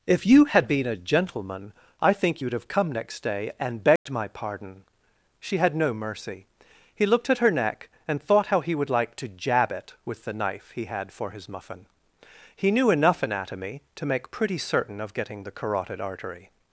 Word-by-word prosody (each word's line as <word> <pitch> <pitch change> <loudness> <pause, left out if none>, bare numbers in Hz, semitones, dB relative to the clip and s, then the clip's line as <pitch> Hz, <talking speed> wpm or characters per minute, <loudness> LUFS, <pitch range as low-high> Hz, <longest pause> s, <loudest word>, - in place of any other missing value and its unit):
"If 180 - +3
you 275 +7 +10
had 290 - +4
been 140 -4 +1
a 115 - -2
gentleman 100 - -2 0.3
I 195 - +6
think 180 -7 -1
you'd 125 -3 -5
have 120 - -5
come 195 -7 +1
next 115 -1 -7
day 100 +1 -4
and 115 -4 -5
begged 150 -2 +5
my 110 -4 -3
pardon." 100 -3 -10 0.6
She 195 - -3
had 180 -3 +3
no 155 -5 +1
mercy. 110 -3 -9 0.5
He 210 - +2
looked 235 +5 +3
at 250 -2 +2
her 235 - +7
neck 110 - -2 0.2
and 150 -2 -3
thought 205 -1 +4
how 190 -3 +3
he 170 -1 -3
would 145 -1 -2
like 120 -2 0
to 130 - -7
jab 120 +5 +1
it - - -10
with - - -9
the - - -5
knife - - -5
he - - -7
had - - -7
for - - -8
his - - -15
muffin. - - -13 0.7
He 195 - +2
knew 235 0 +4
enough 170 +2 +4
anatomy 95 +4 -6
to 155 - -7
make 130 -2 -2
pretty 195 -6 -2
certain 105 0 -2
of 105 -2 -9
getting 105 -1 -6
the 100 - -12
carotid 100 -4 -4
artery. 95 -2 -9
130 Hz, 200 wpm, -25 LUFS, -, 0.7 s, you